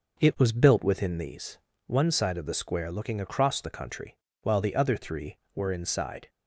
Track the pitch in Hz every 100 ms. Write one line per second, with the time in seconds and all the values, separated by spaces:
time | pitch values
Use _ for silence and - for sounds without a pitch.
0 | _ _ 151 - 120 113 143 113 92 95
1 | 92 85 73 - - - _ _ - 127
2 | 165 - 98 87 76 82 - 87 85 90
3 | 107 107 98 - 135 - 78 - 62 -
4 | - _ _ _ 104 104 101 - 139 107
5 | - 78 73 - _ - 98 90 85 -
6 | 71 - - _